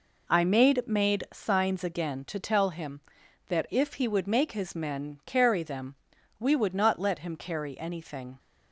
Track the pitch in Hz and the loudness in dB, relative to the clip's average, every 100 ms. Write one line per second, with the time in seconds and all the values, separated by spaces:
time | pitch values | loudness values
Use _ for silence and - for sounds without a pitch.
0 | _ _ _ 170 175 214 269 254 - 208 | _ _ _ 2 4 6 6 4 0 0
1 | 202 202 - - - 190 190 190 175 170 | 2 0 -4 -10 0 2 2 0 -2 -2
2 | 156 135 139 202 - 214 196 160 151 143 | -2 -4 -6 -8 0 2 2 -2 -8 -10
3 | _ _ - _ _ 170 - 220 285 - | _ _ -20 _ _ -2 0 0 0 -2
4 | 240 202 185 226 311 208 185 170 156 139 | 0 0 0 0 0 -4 -6 -4 -4 -4
5 | 147 147 - 254 247 196 160 135 131 139 | -6 -10 -4 2 2 2 -2 -6 -8 -12
6 | _ _ _ _ 247 294 202 190 214 - | _ _ _ _ 0 2 2 2 2 2
7 | 196 165 170 165 - 160 147 - 170 170 | -2 -2 -6 -8 -6 -4 -4 -8 -8 -8
8 | - 139 127 127 _ _ _ | -8 -10 -10 -14 _ _ _